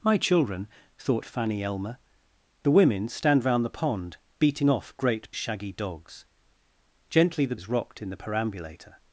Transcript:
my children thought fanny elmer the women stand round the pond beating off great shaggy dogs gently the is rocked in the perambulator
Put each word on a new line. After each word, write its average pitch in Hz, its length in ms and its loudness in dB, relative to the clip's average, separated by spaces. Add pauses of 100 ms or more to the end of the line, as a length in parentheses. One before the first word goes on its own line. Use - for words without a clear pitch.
my 214 140 4
children 110 500 2 (300)
thought 117 280 0
fanny 110 380 -2
elmer 101 360 -4 (640)
the 143 80 4
women 120 360 4
stand 139 380 2
round 120 180 2
the 117 60 -2
pond 98 480 -4 (220)
beating 143 300 2
off 117 280 -2
great 117 340 -2
shaggy 101 400 -8
dogs 90 540 -8 (840)
gently 165 360 4
the 120 100 -4
is 98 140 -10
rocked 117 340 -4
in 98 80 -6
the 95 60 -8
perambulator 98 840 -6 (120)